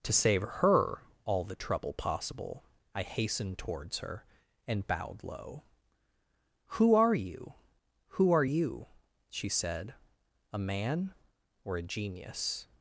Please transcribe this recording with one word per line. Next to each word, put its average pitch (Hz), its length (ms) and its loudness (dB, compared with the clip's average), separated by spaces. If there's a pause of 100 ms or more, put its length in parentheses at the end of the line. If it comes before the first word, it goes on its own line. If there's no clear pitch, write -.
To - 100 -2
save 101 280 4
her - 640 4 (220)
all 95 180 2
the 98 120 -8
trouble - 380 -4
possible, - 680 -6 (300)
I 98 100 -4
hastened 104 540 -2
towards 80 420 -6
her, 82 260 -8 (420)
and 104 200 -2
bowed - 360 -4
low. - 400 -10 (1080)
"Who 226 220 6
are 226 200 6
you? 92 380 -6 (600)
Who 190 180 6
are 156 140 6
you?" 143 440 0 (420)
she - 200 -6
said. 87 460 -4 (580)
"A 107 60 -2
man 110 540 -2 (520)
or 92 120 -2
a 87 60 -2
genius?" - 840 -6 (140)